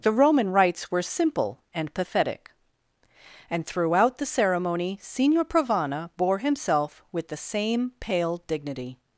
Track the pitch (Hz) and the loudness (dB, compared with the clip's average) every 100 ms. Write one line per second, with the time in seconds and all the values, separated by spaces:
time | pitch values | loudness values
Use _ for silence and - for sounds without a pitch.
0 | 214 220 285 294 202 190 185 - - 180 | 0 4 6 6 4 4 4 0 -4 -2
1 | 175 - 330 170 107 110 _ - 156 - | -2 0 0 0 -2 -4 _ -6 -6 -4
2 | 180 202 143 - - _ _ _ _ _ | -2 0 0 -4 -14 _ _ _ _ _
3 | _ _ - - - 170 160 180 165 175 | _ _ -20 -20 -6 -6 -4 -2 2 4
4 | 240 - 285 - 196 180 180 170 180 190 | 2 0 -4 0 2 2 -2 -2 -4 -8
5 | - - 277 330 320 330 247 202 147 143 | -10 0 2 2 2 0 0 -2 -2 -4
6 | 165 - 180 196 269 277 - 151 147 - | -8 -2 0 0 -2 -2 0 0 0 -8
7 | _ 170 160 151 - 214 214 233 247 _ | _ -8 -8 -12 -6 -4 -2 -2 -4 _
8 | - 180 170 175 - 156 143 131 127 131 | -4 -2 -2 -4 -6 -6 -6 -8 -10 -14
9 | _ | _